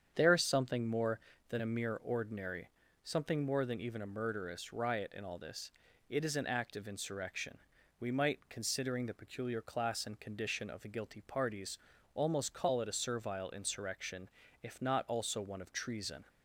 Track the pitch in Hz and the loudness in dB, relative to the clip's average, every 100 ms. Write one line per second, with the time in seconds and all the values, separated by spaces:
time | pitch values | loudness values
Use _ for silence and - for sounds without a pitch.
0 | _ - 160 175 - 139 127 123 117 113 | _ 6 8 8 6 4 4 0 2 4
1 | 113 110 - - _ 120 113 117 117 107 | 2 0 -6 -20 _ -2 2 2 0 -2
2 | - 120 110 107 92 90 - _ _ _ | 0 -2 0 -4 -4 -4 -8 _ _ _
3 | - 160 147 156 139 139 127 113 117 113 | -2 -2 2 0 4 2 2 0 -2 -4
4 | 101 101 113 107 87 87 - 110 117 113 | -4 0 0 0 -4 -6 -6 0 2 2
5 | 95 - 98 87 80 - - _ - - | -2 -6 -8 -6 -6 -8 -12 _ -20 -20
6 | _ 135 156 143 - 123 117 107 101 98 | _ 0 2 0 2 0 0 -6 -8 -6
7 | - 98 92 - - - - - - _ | -6 -4 -4 -4 -6 -10 -20 -20 -20 _
8 | 120 131 147 - - - 110 - 131 123 | 0 4 2 2 -8 -6 -2 0 0 0
9 | 120 104 107 - 127 113 - - 117 113 | -2 -6 -10 -4 -2 -2 -2 0 0 0
10 | - 107 - 104 110 - 107 - 107 113 | -4 -6 -8 -4 -2 -2 -4 -8 -6 -6
11 | 104 104 - 139 127 104 95 - - - | -6 -10 -4 0 0 0 -6 -8 -12 -20
12 | - 123 156 151 127 - 139 123 107 - | -8 2 4 4 0 2 4 4 2 -2
13 | - 120 107 98 95 101 98 - 101 95 | 0 0 0 -2 -4 -4 -4 -2 -4 -4
14 | - 92 95 - - - 117 - 131 131 | -6 -6 -10 -16 -20 -12 -12 -2 2 2
15 | - 120 - 113 98 98 90 - - 110 | 2 -2 0 -2 -4 -8 -6 -6 -4 -4
16 | 95 73 - _ | -4 -8 -14 _